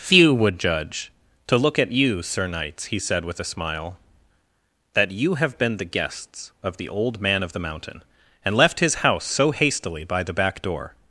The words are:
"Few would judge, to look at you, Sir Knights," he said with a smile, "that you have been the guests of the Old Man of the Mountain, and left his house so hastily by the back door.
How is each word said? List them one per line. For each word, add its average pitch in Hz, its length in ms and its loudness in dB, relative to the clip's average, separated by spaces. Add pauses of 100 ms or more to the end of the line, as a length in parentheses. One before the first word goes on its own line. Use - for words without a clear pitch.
"Few 170 320 8
would 107 260 4
judge, 80 540 -2 (340)
to 123 100 4
look 147 220 2
at 123 120 2
you, 120 300 2
Sir 92 260 -4
Knights," 80 380 -6
he 104 140 -4
said 87 240 -2
with 85 160 -6
a - 60 -6
smile, 82 520 -6 (960)
"that 101 180 2
you 139 240 -2
have 147 220 -2
been 117 200 0
the 98 80 -6
guests - 680 -6 (100)
of 92 140 -4
the 76 140 -8
Old 110 320 -2
Man 98 220 2
of 87 100 -8
the 90 60 -6
Mountain, 78 440 -8 (400)
and 202 140 2
left 240 240 4
his 185 140 2
house 110 280 2
so 147 280 2
hastily 92 520 -2
by 90 200 -2
the 90 100 -6
back 95 280 0
door. 82 340 -6 (160)